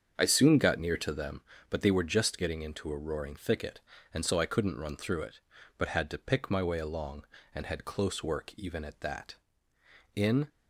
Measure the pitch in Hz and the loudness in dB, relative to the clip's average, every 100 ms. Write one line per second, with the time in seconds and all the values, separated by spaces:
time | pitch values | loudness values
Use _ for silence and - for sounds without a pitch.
0 | _ - 90 - 139 147 95 71 85 82 | _ 0 2 6 8 8 6 4 0 -2
1 | - 76 71 67 _ - - - 104 92 | -2 -4 -6 -8 _ -20 -6 2 4 4
2 | 82 107 - - 87 80 78 78 78 73 | 4 2 0 -2 -4 -2 -8 -8 -6 -6
3 | 78 76 71 73 - - - - _ - | -4 -4 -6 -6 0 0 -2 -10 _ -20
4 | - - - 87 82 - 101 64 76 71 | -10 -4 0 2 2 2 0 -2 -6 -8
5 | - 85 55 - _ - - - 90 85 | -4 -4 -4 -12 _ -20 -20 -6 -2 -2
6 | 78 - - 135 - 95 90 82 78 80 | -2 -8 -2 -2 0 0 0 -2 -4 -4
7 | 73 73 - - - 69 - 80 - - | -6 -10 -16 -20 -12 -10 -6 -8 -6 -2
8 | 98 - - 73 - - 90 80 73 - | -2 0 -2 -2 -4 -10 -8 -6 -8 -6
9 | 76 71 - - _ _ _ _ _ - | -6 -6 -10 -20 _ _ _ _ _ -20
10 | _ - 104 127 147 _ | _ 0 2 2 0 _